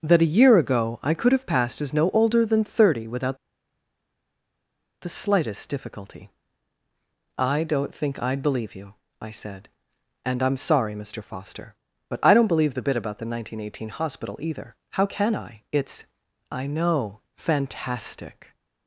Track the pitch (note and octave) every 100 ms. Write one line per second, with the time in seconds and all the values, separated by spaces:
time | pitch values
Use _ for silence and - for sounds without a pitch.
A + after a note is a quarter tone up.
0 | D3+ E3+ E3 F3 C4 G#3 C3+ B2 A2+ A#2
1 | D3 D#3+ B3 B3+ - D3 B2 - C#3 D3+
2 | E3 A3 A3+ A#3 A3 A3 G#3+ - G#3 A#2
3 | A2+ A#2+ B2+ C3+ _ _ _ _ _ _
4 | _ _ _ _ _ _ _ _ _ _
5 | F3 - - G3+ B2 G2+ - C#3+ - -
6 | F#2+ - G2+ _ _ _ _ _ _ _
7 | _ _ _ - C3 D3 D#3+ C#3+ C#3 -
8 | D3 C#3 B2 C#3 C#3+ B2+ A2 F#2+ G2 -
9 | _ _ A2 G#2+ G#2+ G2 - _ _ _
10 | _ _ B2+ B2+ C3 C3+ - D3 G#2+ G#2+
11 | G#2 - - F#2+ G2 - A2+ _ _ _
12 | _ A#2+ D3+ A3 A3+ D#3+ D3+ B2+ A2+ A#2+
13 | G#2 G#2 A#2 A#2 A2 A2 G#2+ - A2 -
14 | D#3 - G#2+ - E3 - G2+ _ _ -
15 | G3+ - G#3 F3+ G2 A2 _ C#3+ C3+ -
16 | - _ _ _ _ B2+ C#3 D3+ E3+ D#3
17 | G#2+ G#2 _ _ - D3 C3+ - - A#2+
18 | - - D#2 - - _ _ _